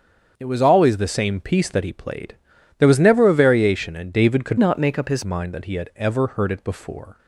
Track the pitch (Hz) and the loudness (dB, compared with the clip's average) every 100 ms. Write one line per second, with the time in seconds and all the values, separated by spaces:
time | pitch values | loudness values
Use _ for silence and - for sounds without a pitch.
0 | _ _ _ _ 127 123 131 185 147 101 | _ _ _ _ -8 2 4 6 4 2
1 | 98 - 104 98 - 185 - 95 87 - | -4 -2 -4 -4 -2 -2 0 -4 -6 -12
2 | - - - - _ _ _ _ 143 135 | -14 -14 -16 -20 _ _ _ _ 2 6
3 | 180 202 226 151 135 123 107 95 - 82 | 4 4 2 4 4 4 2 0 -6 -12
4 | 90 110 113 131 - - 190 - 143 139 | -4 0 2 0 -2 0 0 0 -2 -4
5 | 139 139 98 87 90 85 90 90 87 - | -6 -6 -4 -6 -8 -10 -8 -8 -8 -6
6 | 107 117 131 - 98 95 - - - 82 | -4 -2 -4 -2 -2 -2 -8 -10 -12 -16
7 | 82 _ | -18 _